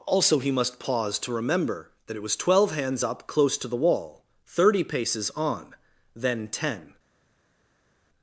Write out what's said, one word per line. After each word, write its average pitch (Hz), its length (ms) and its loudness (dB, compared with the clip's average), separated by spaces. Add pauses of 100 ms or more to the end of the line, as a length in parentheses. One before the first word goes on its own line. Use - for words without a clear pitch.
Also 170 340 4
he 135 120 0
must 127 280 -2
pause 110 400 -2
to - 140 -6
remember 117 580 -2 (160)
that 110 100 -8
it 104 60 -10
was 107 120 -2
twelve 185 400 4
hands 131 300 -2
up, 113 240 -6
close 143 300 2
to 123 100 -8
the 117 80 -4
wall, 120 480 0 (240)
thirty 196 340 4
paces 117 500 -4
on, 143 440 -4 (400)
then 117 320 -4
ten. 101 460 -6 (1300)